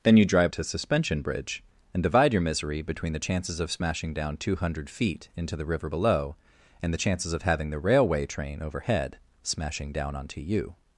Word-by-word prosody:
Then 110 0 +10
you 105 - +10
drive 90 -3 +5
to - - -5
Suspension 150 - 0
Bridge, - - -5 0.3
and 90 - 0
divide 125 +10 +7
your 105 -5 +4
misery 75 -2 -1
between 80 +1 -5
the 75 - -3
chances 90 -2 -2
of 85 - -2
smashing 85 -2 -2
down 75 -1 -4
two 100 +2 -1
hundred 80 -5 -4
feet - - -2
into 85 -2 -5
the 80 - -6
river 80 0 -3
below, 70 +2 +1 0.5
and 85 -1 -1
the 85 - -2
chances 90 -3 0
of 85 - -3
having 80 -4 +1
the 75 - -4
railway 115 - +4
train 70 +2 -7
overhead 75 -4 -2 0.2
smashing 70 +1 -3
down 70 -2 -4
onto 70 +1 -9
you. - - -2
80 Hz, 195 wpm, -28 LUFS, 75-90 Hz, 0.5 s, Then